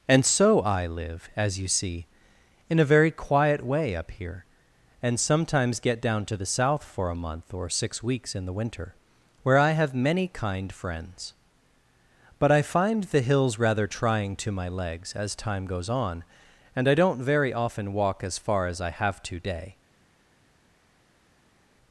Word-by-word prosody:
And 130 0 +7
so, 210 +2 +7
I 95 -4 -1
live, 85 +1 -10
as 105 -3 -1
you 95 - -6
see, 90 -2 0 0.6
in 165 -1 +3
a 160 - +7
very 150 +2 +7
quiet 145 -1 +2
way 140 - -1
up 85 +3 -8
here, 90 -3 -12 0.6
and 120 -1 0
sometimes 145 -2 +2
get 120 -2 -1
down 110 -4 -1
to 110 +3 -5
the 100 - -7
South 130 +9 +1
for 90 -2 -5
a 85 - -5
month 85 +1 -10
or 90 -1 -7
six 75 - -2
weeks 120 -1 -4
in 95 -2 -6
the 90 - -7
winter, 100 -4 -7 0.5
where 130 +1 +6
I 145 +2 +6
have 155 -3 +1
many 155 +9 +1
kind 95 - -6
friends. 90 -1 -10 1.1
But 145 0 +5
I 150 0 +7
find 195 +7 +1
the 155 -5 +2
hills 130 -3 +2
rather 110 -2 +2
trying 105 -3 -1
to 110 - -4
my 90 -3 -5
legs 90 0 -7
as 100 -1 -4
time 100 -4 -5
goes 90 0 -6
on, 105 -10 -3 0.5
and 130 +1 0
I 140 - +7
don't 175 -4 +3
very 140 -2 +2
often 115 -4 -4
walk 100 -1 -1
as 95 -2 -4
far 95 -3 -1
as 90 0 -6
I 85 - -3
have 100 0 -3
to 90 - -8
day. 95 +1 -8
105 Hz, 175 wpm, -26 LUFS, 95-135 Hz, 1.1 s, And